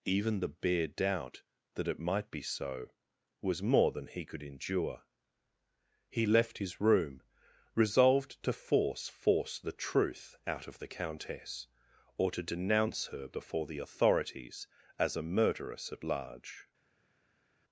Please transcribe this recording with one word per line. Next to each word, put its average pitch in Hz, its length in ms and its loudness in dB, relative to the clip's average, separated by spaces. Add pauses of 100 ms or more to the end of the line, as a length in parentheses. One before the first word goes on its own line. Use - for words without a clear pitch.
Even 101 340 0
the 90 80 -2
bare 85 400 0
doubt 90 560 -2 (320)
that 87 120 -2
it 78 120 -2
might 90 320 -2
be 76 100 -6
so 67 460 -6 (520)
was 90 220 0
more 104 300 6
than 71 160 -8
he 87 180 -8
could 76 160 -8
endure. 73 640 -4 (1040)
He 117 160 0
left 110 320 4
his 92 240 -6
room; 90 400 4 (540)
resolved 127 680 4
to 127 80 0
force 87 560 0
force - 540 0
the 82 140 -6
truth - 600 -2 (100)
out 71 220 -6
of 69 100 -14
the 73 100 -10
Countess, - 800 -8 (480)
or 95 160 2
to 90 100 -6
denounce 95 680 0
her 67 200 -8
before - 380 -4
the 76 120 -8
authorities 71 920 0 (300)
as 85 200 0
a 80 40 -4
murderess 82 720 -2
at - 140 -10
large. 67 640 -8 (1040)